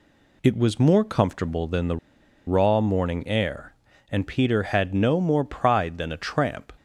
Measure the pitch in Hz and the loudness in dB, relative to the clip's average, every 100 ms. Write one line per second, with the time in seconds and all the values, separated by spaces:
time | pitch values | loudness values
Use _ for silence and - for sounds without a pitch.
0 | _ _ _ _ 127 117 117 - 135 196 | _ _ _ _ 0 2 0 2 4 4
1 | 214 - 95 - 85 82 82 87 87 82 | 2 0 0 0 -4 -4 -2 -2 -2 -4
2 | _ _ _ _ - 92 101 107 107 95 | _ _ _ _ -2 2 4 2 2 0
3 | 90 85 - 110 87 67 - _ _ _ | 0 -2 -2 -2 -2 -6 -16 _ _ _
4 | _ 104 95 - 127 110 98 101 92 98 | _ -4 -2 0 2 0 0 -2 0 0
5 | 117 165 175 147 135 - 127 117 85 85 | 0 0 0 0 -2 0 2 2 0 -6
6 | 82 80 - - 127 - - - | -8 -6 -4 -2 -2 -4 -16 -20